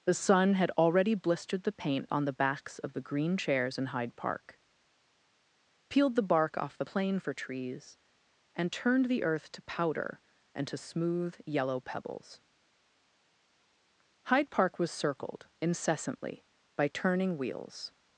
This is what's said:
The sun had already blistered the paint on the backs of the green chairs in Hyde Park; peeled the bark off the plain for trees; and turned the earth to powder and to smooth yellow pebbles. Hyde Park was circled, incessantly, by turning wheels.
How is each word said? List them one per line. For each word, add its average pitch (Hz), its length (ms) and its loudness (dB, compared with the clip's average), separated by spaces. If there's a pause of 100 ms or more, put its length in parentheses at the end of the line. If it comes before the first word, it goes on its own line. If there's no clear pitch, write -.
The 180 100 4
sun 196 400 6
had 185 160 2
already 180 420 4
blistered 180 500 -2
the 208 80 0
paint 139 380 -2
on 147 160 0
the 139 80 -2
backs 139 460 -2
of 143 140 -8
the 135 80 -6
green 151 360 -2
chairs 131 400 -2
in 131 100 -4
Hyde 127 280 -6
Park; - 440 -8 (1300)
peeled 277 280 4
the 247 60 4
bark 165 360 2
off 143 200 -6
the 139 80 -4
plain 196 380 -2
for 147 160 -4
trees; 131 640 -8 (560)
and 175 160 0
turned 254 360 2
the 247 180 0
earth 160 280 -2
to - 100 -16
powder - 580 -4 (340)
and 143 140 -4
to - 80 -6
smooth 175 680 -4
yellow 131 360 -2
pebbles. - 600 -12 (1800)
Hyde 285 260 4
Park - 280 2
was 175 120 0
circled, - 580 -6 (120)
incessantly, - 840 -2 (320)
by 143 120 2
turning 185 480 0
wheels. - 560 -8 (260)